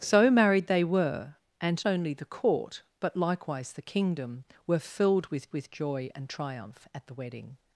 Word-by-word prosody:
So 215 +5 +7
married 200 -6 +6
they 180 -2 +3
were, 170 -4 0 0.2
and 170 +2 -1
only 175 -7 0
the - - -12
court, - - -1 0.2
but - - -3
likewise 170 -7 -3
the 145 - -13
kingdom 140 -12 -3 0.2
were 170 -1 +2
filled 195 0 +1
with 140 -2 -7
with 145 -3 -8
joy 140 -3 -5
and 135 0 -11
triumph 125 -8 -9
at 140 -2 -14
the 130 - -15
wedding. 120 0 -12
155 Hz, 170 wpm, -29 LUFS, 135-185 Hz, 0.2 s, So